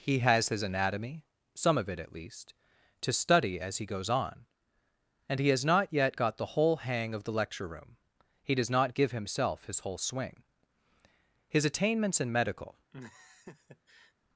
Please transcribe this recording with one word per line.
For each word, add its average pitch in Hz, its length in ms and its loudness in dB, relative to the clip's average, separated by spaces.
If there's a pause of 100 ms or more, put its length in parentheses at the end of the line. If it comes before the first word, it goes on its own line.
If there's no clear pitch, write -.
He 135 180 0
has 117 300 6
his 107 140 0
anatomy, 101 600 -2 (280)
some 160 240 2
of 98 100 0
it 90 120 -4
at 82 120 -10
least, - 440 -14 (460)
to 127 120 -2
study 104 460 2
as 95 180 -6
he 110 80 -6
goes 95 240 -6
on, 117 380 -2 (840)
and 135 100 0
he 139 100 4
has 131 140 2
not 175 300 2
yet 135 240 2
got 113 220 0
the - 180 -6
whole 160 220 4
hang 117 360 -4
of 104 120 -6
the 113 80 -4
lecture 107 340 -2
room, 80 300 -14 (440)
he 139 140 0
does 123 160 0
not 127 240 2
give 139 160 2
himself 107 540 -4
his - 160 -6
whole 92 160 -6
swing. - 460 -6 (1040)
His 151 160 0
attainments 208 560 0
in 123 100 -2
medical 117 460 -2 (1600)